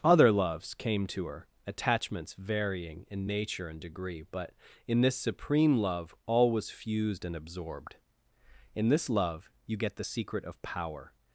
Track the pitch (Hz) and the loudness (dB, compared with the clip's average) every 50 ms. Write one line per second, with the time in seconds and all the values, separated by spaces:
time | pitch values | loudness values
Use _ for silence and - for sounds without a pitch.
0 | - 160 175 165 135 113 104 101 92 85 82 85 - - - - - 113 107 101 | 8 8 8 10 10 8 8 6 2 2 -2 -6 -8 -12 -14 -6 -2 -2 0 0
1 | 98 90 - 98 87 76 71 76 - _ _ _ _ - 95 - - 127 120 110 | 0 -2 -4 -4 -4 -4 -6 -10 -14 _ _ _ _ -12 -10 -4 0 0 0 0
2 | - - 101 87 80 - - - 95 95 107 107 104 101 95 90 85 82 95 - | -2 -6 -6 -8 -8 -10 -14 -12 -6 -4 -2 0 0 -2 -2 -4 -6 -8 -10 -14
3 | - _ 101 98 98 98 104 104 107 - - - 90 82 80 78 82 85 82 95 | -14 _ -6 -4 -4 -2 -2 -2 -2 -4 -6 -8 -8 -8 -8 -10 -12 -10 -10 -8
4 | 92 92 87 78 - _ - 92 87 - _ _ - - - _ _ - 117 120 | -8 -6 -8 -8 -12 _ -8 -8 -8 -8 _ _ -20 -20 -20 _ _ 0 4 4
5 | 123 131 - - - 120 104 - - - 143 151 156 156 139 117 104 95 90 87 | 4 4 2 0 -4 -4 -4 -4 -4 0 2 4 6 6 4 4 2 0 -2 -4
6 | 85 82 - _ _ - 117 120 123 120 113 110 - - - - - 113 107 107 | -6 -10 -16 _ _ 0 4 6 6 6 4 0 -2 -4 -14 -10 -6 -2 -2 0
7 | 107 107 101 90 - 87 85 78 78 80 85 92 82 82 76 71 - - - _ | 0 0 -2 -2 -4 -6 -6 -6 -8 -10 -10 -8 -8 -8 -10 -10 -12 -16 -20 _
8 | _ _ _ _ _ _ _ _ _ - - - - _ - 107 107 113 139 170 | _ _ _ _ _ _ _ _ _ -20 -20 -20 -20 _ -4 0 4 4 4 2
9 | - - 117 104 90 85 80 85 - - _ _ _ - 110 101 113 104 _ - | 2 0 2 2 2 0 -2 -6 -12 -18 _ _ _ -6 -4 -2 -2 -4 _ -6
10 | 101 - - 117 110 - - 101 85 85 - _ - - - 90 85 80 78 73 | -8 -6 -4 -6 -6 -4 -6 -6 -6 -6 -12 _ -12 -8 -6 -6 -6 -6 -8 -10
11 | - - _ _ _ _ | -14 -18 _ _ _ _